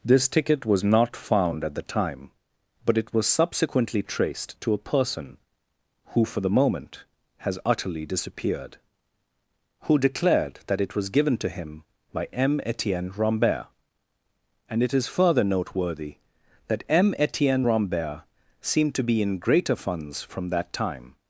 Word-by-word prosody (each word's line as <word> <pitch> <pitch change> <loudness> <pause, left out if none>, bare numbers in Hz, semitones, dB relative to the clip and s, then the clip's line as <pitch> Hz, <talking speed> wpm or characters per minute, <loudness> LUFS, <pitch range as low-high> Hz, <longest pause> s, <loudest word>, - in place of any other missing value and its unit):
This 130 +2 +6
ticket 150 -2 +1
was 100 -4 +3
not 110 +3 +4
found 90 -6 0
at 75 -2 -4
the - - -5
time, 70 0 -4 0.5
but 115 - +3
it 110 -1 -1
was 110 -1 +3
subsequently 135 - +3
traced - - -3
to 110 - +1
a 105 0 -3
person, 125 - -1 0.8
who 115 - +4
for - - -5
the - - 0
moment - - 0 0.3
has - - -4
utterly 80 -4 -1
disappeared, - - -3 1.0
who 150 - +4
declared 135 +6 +2
that 100 0 0
it 100 - -2
was 100 -1 -2
given 145 +1 +3
to - - -2
him 75 -4 -10 0.3
by - - -4
M. 135 +4 +1
Etienne 95 -6 -2
Rambert. 110 +1 +1 1.0
And 115 +2 +1
it 125 - -2
is 135 0 +2
further 175 - +4
noteworthy 90 -5 -3 0.5
that - - -2
M. 185 +5 +5
Etienne 135 -3 +2
Rambert 90 -10 0 0.4
seemed 155 -1 +1
to 130 - 0
be 115 -2 +2
in 100 -2 -1
greater 130 - +2
funds 80 -8 -5
from 90 -1 -7
that 85 -1 -3
time. 60 0 -5
110 Hz, 150 wpm, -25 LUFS, 90-135 Hz, 1.0 s, This